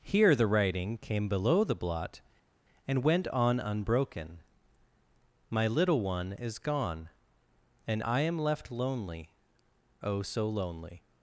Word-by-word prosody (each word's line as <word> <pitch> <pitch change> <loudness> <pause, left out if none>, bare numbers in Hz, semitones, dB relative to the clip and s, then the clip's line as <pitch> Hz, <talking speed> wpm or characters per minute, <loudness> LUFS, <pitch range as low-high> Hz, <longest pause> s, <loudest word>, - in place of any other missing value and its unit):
Here 200 -5 +6
the 115 -4 +3
writing 100 0 +1
came 105 -1 -3
below 110 - +4
the - - -1
blot, 85 -2 -5 0.6
and 135 -2 0
went 170 +4 +3
on 120 -1 +2
unbroken. 105 - -2 1.1
"My 110 0 +2
little 160 +2 +3
one 95 0 -3
is 110 +2 -7
gone 85 - -3 0.8
and 110 0 -1
I 120 +5 +1
am 165 +1 0
left 150 -3 -2
lonely 110 -11 -4 0.7
oh 100 -1 -2
so 110 +2 -2
lonely. 85 -5 -6
110 Hz, 130 wpm, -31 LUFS, 95-135 Hz, 1.1 s, Here